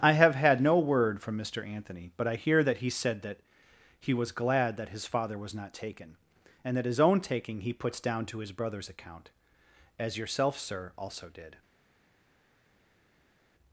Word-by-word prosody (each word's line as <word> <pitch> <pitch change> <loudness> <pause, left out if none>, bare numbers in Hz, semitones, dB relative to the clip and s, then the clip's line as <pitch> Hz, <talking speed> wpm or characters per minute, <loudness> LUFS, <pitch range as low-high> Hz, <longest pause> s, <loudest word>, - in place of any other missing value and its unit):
I 155 0 +9
have 165 +1 +9
had 135 -1 +6
no 160 +5 +6
word 120 -10 +2
from 110 0 -7
Mister 110 +1 -5
Anthony, 95 -5 -11
but 120 - -2
I 115 0 -1
hear 155 +4 +5
that 140 - +2
he 125 0 -3
said 120 -3 -1
that 100 -2 -9 0.6
he 135 - -1
was 120 -1 -1
glad 120 -3 +1
that 110 -3 -8
his 110 0 -7
father 115 -3 -3
was 105 0 -9
not 100 -2 -10
taken, 85 -7 -12 0.5
and 125 0 -1
that 125 - 0
his 125 +3 -2
own 180 +5 +7
taking 115 - -5
he 120 - -3
puts 120 0 -5
down 115 -2 -2
to 110 +2 -9
his 105 -2 -9
brother's 105 -1 -6
account, 85 -3 -18 0.7
as 115 -2 -4
yourself, 135 +5 0
sir, 90 -8 -7
also 95 0 -10
did. - - -18
115 Hz, 180 wpm, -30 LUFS, 105-130 Hz, 0.7 s, I